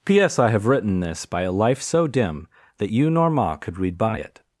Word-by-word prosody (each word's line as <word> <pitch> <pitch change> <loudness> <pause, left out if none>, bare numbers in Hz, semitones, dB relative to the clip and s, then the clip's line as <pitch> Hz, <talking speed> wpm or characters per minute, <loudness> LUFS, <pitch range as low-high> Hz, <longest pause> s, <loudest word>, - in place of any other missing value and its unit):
P. 200 0 +5
S. 185 -9 +2
I 120 -3 +5
have 110 -1 0
written 110 -7 +2
this 85 -2 -6
by 85 +1 -3
a 90 - -2
life 115 +8 +1
so 165 +4 +1
dim 110 - -2 0.3
that 105 0 -4
you 140 +8 +2
nor 165 0 +3
Ma 145 - 0
could 85 - -11
read 90 -2 -3
by 110 +2 -1
it. - - -13
110 Hz, 250 wpm, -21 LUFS, 90-145 Hz, 0.3 s, P